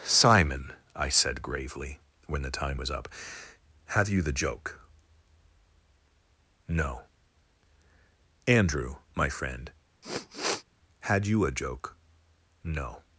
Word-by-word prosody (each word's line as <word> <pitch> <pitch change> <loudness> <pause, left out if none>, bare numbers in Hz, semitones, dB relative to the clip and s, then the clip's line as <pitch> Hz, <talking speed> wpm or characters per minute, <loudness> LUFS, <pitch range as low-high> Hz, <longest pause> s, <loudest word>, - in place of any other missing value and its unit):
"Simon," 80 - +7 0.2
I - - -2
said - - +5
gravely, 70 +3 -8 0.3
when 75 -4 -4
the 65 -1 -7
time 70 0 -4
was 70 0 -4
up," 75 - -6 0.8
have 105 +2 +2
you 95 -2 +2
the 75 -4 -2
joke? 65 - -4 1.9
No. 80 -6 -3 1.4
Andrew, 95 -12 +4 0.2
my - - +1
friend, 60 -1 -7 1.3
had 100 0 +1
you 105 -2 +3
a 65 - 0
joke? 65 +5 -7 0.7
No. 75 -2 -7
75 Hz, 100 wpm, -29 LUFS, 65-95 Hz, 1.9 s, Simon